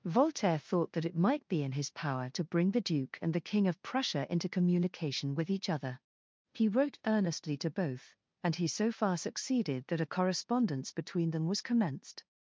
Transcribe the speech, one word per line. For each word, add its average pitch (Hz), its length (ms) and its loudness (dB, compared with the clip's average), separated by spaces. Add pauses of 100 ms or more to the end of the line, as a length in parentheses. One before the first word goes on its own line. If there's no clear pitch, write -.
Voltaire 196 540 2
thought - 360 -2
that 160 120 -2
it 165 100 -6
might 214 320 2
be 160 140 0
in 135 120 -2
his 139 180 -4
power 131 400 -4
to 165 120 -4
bring 175 280 2
the 226 100 0
Duke 147 420 -2
and 165 120 0
the 165 80 0
King 208 260 0
of 175 160 -2
Prussia 247 480 -2
into 175 180 0
communication 175 880 0
with 165 160 -2
each 196 180 -2
other. 131 300 -4 (560)
He 220 140 2
wrote 269 360 0
earnestly 185 520 0
to 160 140 -2
both; 143 440 -4 (260)
and 170 140 0
he 170 140 0
so 220 240 0
far 185 240 0
succeeded 160 720 -2
that 165 120 -2
a 160 60 0
correspondence 185 840 0
between 170 400 -2
them 160 160 0
was 202 120 -2
commenced. 214 600 -2 (200)